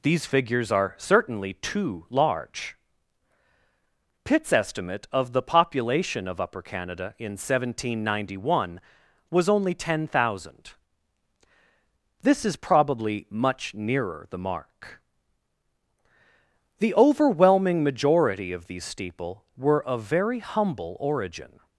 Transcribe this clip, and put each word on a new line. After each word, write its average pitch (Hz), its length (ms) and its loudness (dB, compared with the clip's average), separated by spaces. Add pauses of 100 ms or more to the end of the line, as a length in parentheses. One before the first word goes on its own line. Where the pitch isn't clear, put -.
These 151 220 2
figures 120 460 0
are 98 260 2
certainly 110 560 0
too 120 560 -6
large. 117 680 -2 (1500)
Pitt's 311 300 2
estimate 101 580 -2
of 127 220 0
the 127 80 2
population 131 840 0
of 92 140 -6
Upper 90 200 -6
Canada 90 580 -8
in 104 180 -8
seventeen 120 640 -4
ninety 104 500 -4
one 90 260 -4 (500)
was 170 200 2
only 202 240 2
ten 156 340 -2
thousand. 104 640 -2 (1500)
This 277 240 2
is 185 100 0
probably 120 760 2
much 123 440 -2
nearer 107 560 -4
the 92 80 -10
mark. - 640 -10 (1800)
The 208 160 0
overwhelming 190 920 6
majority 131 680 0
of 87 140 -10
these 90 180 -10
steeple 90 580 -10 (140)
were 147 260 2
of 123 200 -6
very 202 360 -2
humble 127 580 -4
origin. 101 600 -6 (200)